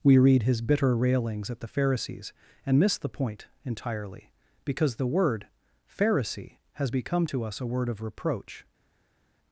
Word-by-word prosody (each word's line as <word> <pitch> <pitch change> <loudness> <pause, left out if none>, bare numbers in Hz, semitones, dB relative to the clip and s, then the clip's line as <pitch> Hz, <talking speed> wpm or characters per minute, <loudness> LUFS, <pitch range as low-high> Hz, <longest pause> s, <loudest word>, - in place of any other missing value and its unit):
We 135 -2 +9
read 130 -2 +7
his 120 -1 +2
bitter 135 0 +3
railings 115 -4 0
at 120 - -8
the 115 - -8
Pharisees, 135 +1 -2 0.3
and 135 0 +5
miss 195 +4 +4
the - - -5
point 115 -7 -5 0.2
entirely, 110 -5 -7 0.3
because 140 -2 0
the 130 - -2
word 130 - +1 0.4
Pharisee - - -1 0.2
has 140 -3 -2
become 160 +8 0
to 130 -4 -3
us 110 -3 -6
a 125 - -4
word 125 0 -2
of 110 -2 -5
reproach. 110 -1 -5
125 Hz, 160 wpm, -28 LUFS, 115-135 Hz, 0.4 s, We